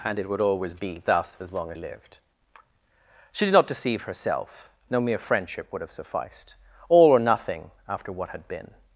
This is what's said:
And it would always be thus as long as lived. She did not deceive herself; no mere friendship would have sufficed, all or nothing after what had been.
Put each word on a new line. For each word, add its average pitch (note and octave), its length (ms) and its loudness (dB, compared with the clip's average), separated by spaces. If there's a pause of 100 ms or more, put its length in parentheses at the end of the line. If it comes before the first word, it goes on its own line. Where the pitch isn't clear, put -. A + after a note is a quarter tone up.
And G#2+ 140 -4
it G2 120 -6
would G2+ 120 -2
always F#2+ 320 0
be F2 320 -10
thus F2 340 0
as F2+ 140 -12
long E2+ 180 -6
as E2 60 -12
lived. - 440 -14 (1120)
She - 140 0
did G3 60 2
not F3 140 8
deceive A#2+ 360 -4
herself; - 680 -6 (200)
no B2 100 0
mere A#2+ 180 0
friendship - 540 -4
would F2+ 100 -8
have E2 80 -12
sufficed, - 680 -10 (320)
all E3+ 220 10
or B2+ 100 6
nothing G2 500 0 (180)
after G2+ 240 -8
what F2+ 180 -8
had - 180 -14
been. - 220 -12 (260)